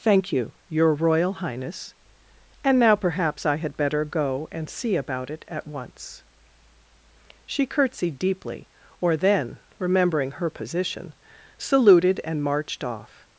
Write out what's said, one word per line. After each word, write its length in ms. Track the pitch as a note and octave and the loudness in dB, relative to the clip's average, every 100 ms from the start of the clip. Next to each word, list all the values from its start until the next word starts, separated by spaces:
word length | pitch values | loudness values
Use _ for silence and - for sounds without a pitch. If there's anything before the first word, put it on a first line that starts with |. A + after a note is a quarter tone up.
"Thank 280 | A3+ G3 F#3 | 4 4 2
you, 200 | C3+ A2+ _ _ | -4 -4 _ _
your 280 | D#3 D#3+ | 2 2
Royal 380 | D3 E3 D#3+ F3+ | 4 2 2 0
Highness. 600 | F#3+ E3+ A#2+ C3 - - _ _ _ _ - _ _ | -2 -6 -6 -8 -10 -16 _ _ _ _ -20 _ _
And 160 | C4+ C4 | 2 4
now 160 | A#3 | 6
perhaps 500 | G#3+ F3+ D#3+ E3 - | 4 2 0 -2 -2
I 120 | D#3 D3 | -2 -2
had 200 | D3+ - | -4 -2
better 260 | D3 D3+ | -2 0
go 440 | D3+ D#3+ C#3 C3 D#3 | -2 -2 -2 -2 -6
and 160 | E3 D#3 | -8 -10
see 280 | - A#3 | -6 -2
about 340 | F3 C3+ B2+ B2+ | -2 -2 -6 -6
it 160 | D#3 - | -10 -8
at 200 | E3 - | -10 -8
once." 560 | D3 A#2+ - - - _ _ _ _ _ _ _ _ _ _ _ - | -10 -12 -14 -18 -18 _ _ _ _ _ _ _ _ _ _ _ -20
She 220 | - - C4+ | -8 -2 -2
curtsied 500 | - B3+ - F3 C3+ | 0 0 0 -6 -2
deeply, 500 | F#3 F#3+ A#2 G#2 - _ - _ | -2 -2 -6 -10 -14 _ -20 _
or 160 | F3 | -2
then, 440 | D#3+ F#3+ G3 A#2+ A#2+ _ _ | 2 2 2 -2 -10 _ _
remembering 540 | F3+ F#3 F3+ D#3 C3+ | 0 2 2 0 -2
her 180 | - E3+ | -4 -6
position, 640 | - A2+ E3+ F#3 - - - _ - - _ | -6 -6 -4 -4 -8 -12 -18 _ -20 -20 _
saluted 640 | - C4+ A3 F3+ F3+ F#3 | 0 6 8 8 6 -2
and 180 | D#3+ D#3+ | -4 -4
marched 400 | C#3+ C#3+ D3+ - | -2 -2 -4 -8
off. 460 | B2+ A2 A2 - _ | -8 -8 -12 -20 _